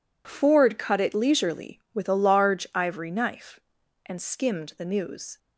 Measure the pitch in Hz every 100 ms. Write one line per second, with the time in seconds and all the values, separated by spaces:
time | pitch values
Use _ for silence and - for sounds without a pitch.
0 | _ _ - - 285 302 254 214 - 196
1 | 190 208 254 294 180 151 - - _ 214
2 | 185 196 196 196 196 185 - 185 180 170
3 | 165 185 240 - - - _ _ _ _
4 | - 180 - - 254 180 151 - 175 202
5 | 175 - - - _